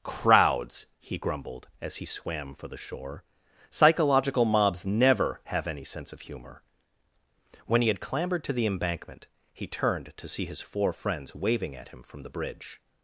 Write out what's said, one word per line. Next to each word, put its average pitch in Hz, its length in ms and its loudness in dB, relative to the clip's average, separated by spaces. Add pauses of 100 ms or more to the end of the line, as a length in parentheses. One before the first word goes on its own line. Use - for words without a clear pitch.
"Crowds," 80 840 4 (120)
he - 200 -8
grumbled 65 480 -6 (120)
as - 180 -6
he - 80 -6
swam 76 500 -6
for - 120 -12
the 65 100 -10
shore, 67 460 -10 (460)
"psychological 139 760 4
mobs 104 400 4
never 101 600 2
have 85 220 -4
any 73 160 -6
sense 73 280 -8
of 76 100 -14
humor." 64 420 -14 (1040)
When 117 160 4
he 117 80 4
had 101 100 2
clambered 170 460 -2
to 139 80 -4
the 120 140 0
embankment, 87 600 -4 (260)
he 98 140 -8
turned 87 500 -2
to 80 120 -10
see - 160 -2
his 82 160 -8
four 101 320 -2
friends 85 440 -4
waving 95 400 -2
at 62 140 -14
him 62 140 -16
from 71 220 -14
the 67 60 -10
bridge. 71 520 -8 (220)